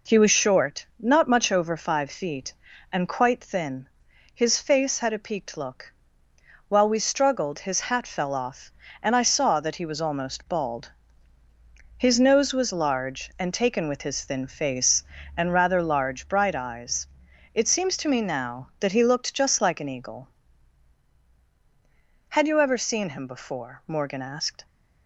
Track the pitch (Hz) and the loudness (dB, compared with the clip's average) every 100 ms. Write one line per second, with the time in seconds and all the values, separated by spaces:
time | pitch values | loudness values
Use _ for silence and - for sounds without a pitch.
0 | - 226 214 - 220 185 139 - - _ | 4 6 6 4 4 4 2 -4 -18 _
1 | 220 302 294 240 - 190 165 165 - 151 | 2 4 4 2 2 0 -2 -6 -2 -2
2 | 143 - 185 139 - - - - - 190 | -2 -8 -8 -8 -12 -18 -20 -20 -6 -4
3 | 180 - 247 240 - 190 151 131 135 _ | -4 2 2 2 -4 -6 -6 -8 -12 _
4 | _ _ _ - 240 - - 269 269 - | _ _ _ -2 0 0 2 2 2 -2
5 | 226 214 - 202 - 160 135 - - _ | -4 -4 -8 -10 -8 -8 -8 -10 -20 _
6 | _ _ _ _ _ - _ 202 214 220 | _ _ _ _ _ -20 _ 4 4 2
7 | - - 277 254 147 147 - 180 - 247 | -2 2 2 2 -4 -6 -6 -4 -2 -4
8 | - - 143 135 127 - - - - - | -4 -4 -2 -2 -6 -10 -20 -20 -20 -6
9 | 214 247 240 - 262 156 156 156 165 151 | 0 2 2 2 2 2 0 -6 -8 -4
10 | 160 143 131 - - 175 131 117 - _ | -4 -4 -6 -10 -4 -2 -2 -6 -12 _
11 | _ _ _ _ _ _ - - - - | _ _ _ _ _ _ -20 -20 -20 0
12 | 254 240 262 277 269 262 247 175 151 131 | 2 6 6 6 4 -2 -2 0 0 0
13 | 131 131 - - 180 - 240 226 156 139 | -2 -8 -14 -6 -6 0 0 0 -4 -4
14 | 147 - - 135 131 - 147 127 - 113 | -6 -8 -6 -6 -6 -4 -4 0 2 0
15 | - - - - 175 180 180 185 170 143 | -2 -18 -10 -2 2 4 4 2 2 0
16 | 131 131 - 196 202 151 123 120 120 - | 0 -6 -2 0 0 -2 -6 -10 -8 -8
17 | - - - - - - 226 - 381 - | -8 -18 -20 -20 -6 -2 0 0 0 -2
18 | 311 254 202 143 123 123 135 _ 196 208 | 0 0 0 -2 -4 -8 -14 _ 0 2
19 | 233 247 - - 269 - 196 160 143 127 | 4 2 -2 -2 0 2 0 0 -8 -8
20 | 120 113 135 _ _ _ _ _ _ _ | -12 -14 -18 _ _ _ _ _ _ _
21 | _ _ _ _ _ _ _ _ _ _ | _ _ _ _ _ _ _ _ _ _
22 | _ _ _ 302 302 302 277 247 - 220 | _ _ _ 0 2 4 2 0 -2 -2
23 | 190 135 127 123 - 131 120 139 - 156 | -4 -6 -10 -12 -10 -10 -10 -16 -6 -4
24 | 139 135 131 147 - - - _ _ _ | -2 -6 -8 -8 -8 -10 -20 _ _ _